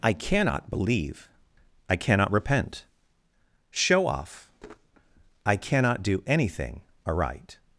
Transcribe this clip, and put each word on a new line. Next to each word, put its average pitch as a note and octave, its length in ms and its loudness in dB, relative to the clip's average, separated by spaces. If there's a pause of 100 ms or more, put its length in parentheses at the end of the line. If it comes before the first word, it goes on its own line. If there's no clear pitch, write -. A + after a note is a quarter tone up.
I A2 100 4
cannot - 580 -2
believe; G2+ 580 -2 (600)
I F#2+ 80 2
cannot G2+ 360 4
repent; - 540 -2 (840)
show F#3 380 2
off - 420 -8 (960)
I G#2 100 4
cannot B2 460 0
do F#2+ 240 0
anything A#2 560 -2 (240)
aright D#2+ 540 -4 (200)